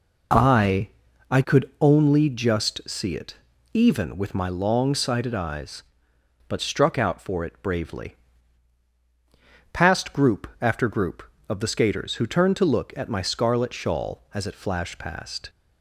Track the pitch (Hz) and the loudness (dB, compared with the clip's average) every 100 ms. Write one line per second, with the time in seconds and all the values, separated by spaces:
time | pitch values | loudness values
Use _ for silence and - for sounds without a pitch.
0 | _ _ _ 117 127 120 101 95 104 _ | _ _ _ 4 6 4 2 0 -4 _
1 | _ _ _ 131 135 139 - _ 147 151 | _ _ _ 0 4 2 2 _ 4 6
2 | 147 147 151 120 120 107 - - - - | 6 4 2 0 0 0 -2 -8 -14 -8
3 | 98 73 - - _ _ _ 220 240 139 | -6 -6 -10 -20 _ _ _ 2 4 4
4 | 92 117 98 98 90 90 98 120 135 143 | -4 -4 -4 -2 -4 -2 0 2 0 -2
5 | - 120 123 113 82 73 71 - _ _ | -2 -2 -2 -4 -6 -8 -10 -16 _ _
6 | _ _ _ _ _ 98 - - 143 - | _ _ _ _ _ -6 -6 0 2 2
7 | 101 - - 90 82 _ 101 87 82 62 | -2 -2 -6 -6 -6 _ -4 -4 -6 -10
8 | - _ _ _ _ _ _ _ _ _ | -12 _ _ _ _ _ _ _ _ _
9 | _ _ _ _ _ - _ - 175 185 | _ _ _ _ _ -20 _ 2 4 4
10 | - - 139 101 - - 117 - 117 110 | -2 2 2 2 -6 -2 -2 0 -2 0
11 | 87 - - _ - 101 110 - 113 92 | -2 -4 -20 _ -8 -4 -4 2 2 0
12 | - - 117 175 190 190 180 110 - - | -8 -6 -2 2 2 2 2 2 -2 -10
13 | - 104 92 - 117 120 120 - 107 78 | -6 -4 -4 -2 0 0 -2 -4 -4 -4
14 | 52 - _ 104 101 - - 87 85 - | -4 -10 _ -8 -8 -8 -6 -4 -6 -10
15 | 78 78 - - - _ _ _ | -12 -12 -12 -14 -16 _ _ _